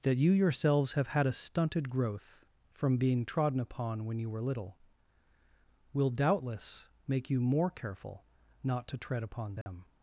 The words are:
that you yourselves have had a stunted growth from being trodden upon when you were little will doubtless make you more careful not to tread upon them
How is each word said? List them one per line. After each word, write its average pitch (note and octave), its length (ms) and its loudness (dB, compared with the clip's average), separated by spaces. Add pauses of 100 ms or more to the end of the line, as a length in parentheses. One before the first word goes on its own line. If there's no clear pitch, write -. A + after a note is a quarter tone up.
that C3 140 2
you D3+ 140 6
yourselves D3+ 640 4
have C#3+ 140 0
had C#3+ 200 2
a C3 40 2
stunted D#3+ 580 -2
growth A#2+ 540 -4 (280)
from C3 260 2
being B2 280 2
trodden D3 340 0
upon A2+ 460 -4
when A2+ 120 -4
you A2+ 120 -4
were A2 120 -6
little A#2 360 -4 (1160)
will C#3 160 2
doubtless C3 800 -2 (200)
make C3+ 220 -2
you C3+ 100 4
more C#3 300 2
careful G2 540 -10 (400)
not B2 240 -2
to C3 100 -6
tread A#2+ 240 -4
upon G#2+ 340 -8
them F#2 300 -10 (180)